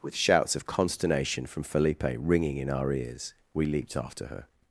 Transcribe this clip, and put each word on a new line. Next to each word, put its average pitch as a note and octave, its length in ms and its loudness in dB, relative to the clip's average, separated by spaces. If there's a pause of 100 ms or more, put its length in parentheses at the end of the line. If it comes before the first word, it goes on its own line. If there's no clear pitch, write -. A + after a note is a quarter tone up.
With C#2+ 120 -8
shouts - 400 4
of - 100 -6
consternation D2+ 800 0
from - 160 -8
Felipe D2+ 420 2 (140)
ringing D#2+ 400 2
in C#2 140 -4
our C2+ 200 0
ears, B1 440 -6 (180)
we D#2 140 2
leaped D2 280 -4
after C2 320 -6
her. G1+ 200 -12 (240)